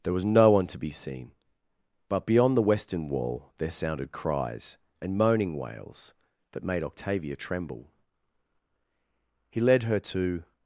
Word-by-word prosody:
There 90 - -1
was 90 +1 -1
no 110 +1 +8
one 100 -3 +6
to - - -7
be 75 - -5
seen, 65 -3 -7 0.8
but - - -1
beyond 120 +3 +5
the 115 - +5
western 105 -6 0
wall - - -5
there 80 0 -4
sounded 80 -5 -3
cries - - -4 0.2
and 95 +2 -5
moaning 110 -6 +3
wails 65 -3 -11 0.4
that - - -9
made - - -2
Octavia 95 -8 -5
tremble. 85 -4 -8 1.6
He 115 - -3
led 130 0 +6
her 110 -2 0
to 90 -3 -3
90 Hz, 145 wpm, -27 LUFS, 75-110 Hz, 1.6 s, no